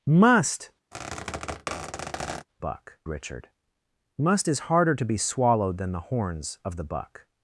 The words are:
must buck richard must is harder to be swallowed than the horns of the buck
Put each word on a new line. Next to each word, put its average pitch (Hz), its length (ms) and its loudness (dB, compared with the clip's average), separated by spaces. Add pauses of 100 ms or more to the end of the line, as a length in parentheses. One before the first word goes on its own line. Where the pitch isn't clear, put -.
must 202 640 6 (1900)
buck - 500 -10
richard 73 440 -10 (640)
must 180 320 2
is 151 240 -2
harder 165 240 4
to 127 100 -2
be 110 120 0
swallowed 107 600 2
than 92 140 -4
the 87 160 -6
horns 90 560 -4
of 87 140 -6
the 85 80 -6
buck - 420 -8 (160)